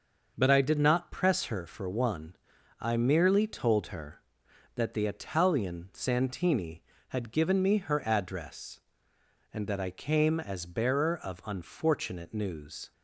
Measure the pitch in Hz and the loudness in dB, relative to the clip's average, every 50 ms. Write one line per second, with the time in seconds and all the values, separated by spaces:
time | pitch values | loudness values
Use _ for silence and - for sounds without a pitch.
0 | _ _ _ _ _ _ _ - 131 131 139 139 135 127 156 147 147 147 160 175 | _ _ _ _ _ _ _ 2 4 6 6 6 4 2 2 4 6 4 4 4
1 | - _ - - - 190 180 - - - 117 95 85 85 - - 101 92 95 113 | 0 _ -6 2 2 2 2 2 -2 -4 -4 -4 -4 -8 -10 -6 -6 -4 0 0
2 | 127 117 98 78 78 90 90 _ _ _ _ _ _ _ _ _ 117 117 120 117 | 0 0 0 -2 -8 -12 -16 _ _ _ _ _ _ _ _ _ -2 0 2 2
3 | 117 127 147 165 175 185 196 202 220 214 - - - 120 110 104 - - - 82 | 4 4 4 4 4 4 4 2 2 0 -4 0 2 4 4 4 2 -2 -10 -10
4 | 76 73 - - _ _ _ _ _ _ _ - _ _ _ - 117 110 - 113 | -10 -12 -14 -20 _ _ _ _ _ _ _ -20 _ _ _ -2 -2 -2 0 0
5 | 104 104 101 - - - - 156 180 190 170 123 101 90 87 85 87 95 _ - | 0 0 -2 -6 -14 -4 0 2 2 4 2 2 0 -2 -4 -6 -10 -14 _ -6
6 | - - 123 123 131 127 - - 180 180 151 107 87 80 80 - _ _ _ _ | -2 -2 0 0 0 -2 -2 0 0 2 2 2 -2 -4 -10 -14 _ _ _ _
7 | _ _ - 131 117 110 - 156 160 165 190 190 185 190 208 208 170 - 147 147 | _ _ -6 -6 -6 -2 0 0 2 2 2 2 2 2 2 0 0 0 -2 -2
8 | - 113 110 104 92 - 95 87 76 69 - - - - - - _ _ _ _ | 2 2 0 0 0 -2 -6 -8 -8 -8 -14 -14 -16 -16 -18 -20 _ _ _ _
9 | _ _ _ _ _ _ _ _ _ _ - 110 104 95 101 95 95 95 - - | _ _ _ _ _ _ _ _ _ _ -6 -6 -2 -2 -2 -2 -2 -4 -6 -8
10 | - - 156 151 151 156 160 165 - 101 98 90 85 87 87 113 113 127 135 139 | -2 0 2 4 4 4 2 0 -2 -4 -6 -6 -6 -6 -4 0 0 2 2 0
11 | 151 165 170 - - 98 90 - - 107 101 92 - - - - - 160 151 - | 0 0 -2 -4 -6 -8 -8 -6 -6 -6 -6 -6 -8 -10 -12 0 2 2 2 2
12 | - - 104 87 85 - - 107 104 95 85 76 73 71 - - - - _ _ | -2 -8 -6 -8 -8 -6 -4 -4 -2 -2 -4 -6 -10 -12 -14 -14 -14 -16 _ _